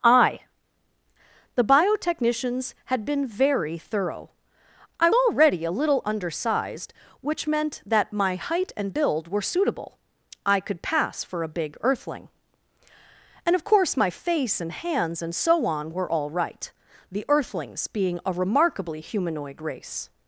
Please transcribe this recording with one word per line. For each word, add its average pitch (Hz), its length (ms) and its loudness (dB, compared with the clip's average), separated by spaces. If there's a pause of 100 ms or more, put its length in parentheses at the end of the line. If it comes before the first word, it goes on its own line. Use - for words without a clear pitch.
I 233 360 6 (1120)
The 240 100 2
biotechnicians 262 1080 2 (120)
had 226 200 -2
been 285 220 0
very 190 500 0
thorough. 160 540 -4 (680)
I 339 120 4
already 294 520 4
a 165 60 0
little 277 340 2
undersized, 180 880 -4 (280)
which 302 260 -4
meant 302 400 -2
that 214 260 0
my 196 220 0
height 339 420 -4
and 196 160 -4
build 170 360 0
were 202 140 -2
suitable 233 560 -2 (460)
I 202 160 2
could - 220 -6
pass 269 400 -2
for 170 220 -4
a 160 40 -4
big 156 340 -4
Earthling. 175 480 -4 (1160)
And 339 80 4
of 339 120 -2
course 392 320 4
my 196 120 2
face 285 520 -2
and 165 100 -4
hands 185 500 -2
and 170 140 -6
so 330 300 2
on 156 260 -2
were 180 180 -4
all 147 200 0
right, 156 420 -4 (400)
the 196 160 -6
Earthlings 170 580 -2
being 180 380 -2
a 190 80 -2
remarkably 180 680 0
humanoid 151 580 -4
race. - 480 -8 (200)